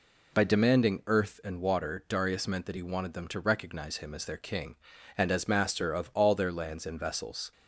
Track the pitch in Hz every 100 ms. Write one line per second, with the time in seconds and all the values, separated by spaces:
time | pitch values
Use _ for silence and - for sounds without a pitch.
0 | _ _ _ - 101 104 120 127 113 95
1 | - 110 101 - 104 87 92 92 78 90
2 | _ 101 95 92 - 92 90 92 87 92
3 | 92 85 85 95 87 107 90 82 76 -
4 | 76 76 - - - 98 71 - - -
5 | - - 92 92 - 104 95 - 87 78
6 | 85 - 104 98 92 85 80 80 92 80
7 | 82 - 55 - - _